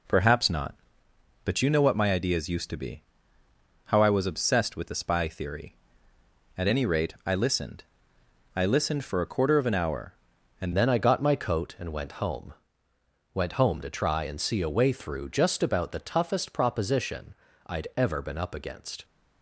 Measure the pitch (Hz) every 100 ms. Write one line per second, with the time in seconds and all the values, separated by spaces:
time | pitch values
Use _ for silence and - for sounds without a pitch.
0 | - 98 104 120 - 82 67 - _ _
1 | _ _ _ _ - 98 135 151 143 110
2 | 104 92 90 85 78 85 - 76 64 69
3 | _ _ _ _ _ _ _ _ - 107
4 | 107 101 92 78 - 123 - - 82 -
5 | - 85 82 - 73 76 - _ _ _
6 | _ _ _ _ _ - 92 131 117 80
7 | 82 - - 95 123 - - - - _
8 | _ _ _ _ _ - 92 135 - 147
9 | - 92 85 - 135 151 123 98 82 67
10 | - _ _ _ _ _ 90 95 123 123
11 | 120 - 147 143 - 82 85 - 85 76
12 | 73 - 98 65 - - _ _ _ _
13 | _ _ _ 95 90 - 127 90 71 -
14 | 90 78 73 73 - 107 80 82 135 123
15 | - 69 71 - 175 - 165 95 82 82
16 | - 165 175 190 - - 123 - 101 131
17 | - 69 - - _ _ - 82 - -
18 | 123 73 71 73 87 71 65 - - -
19 | - _ _ _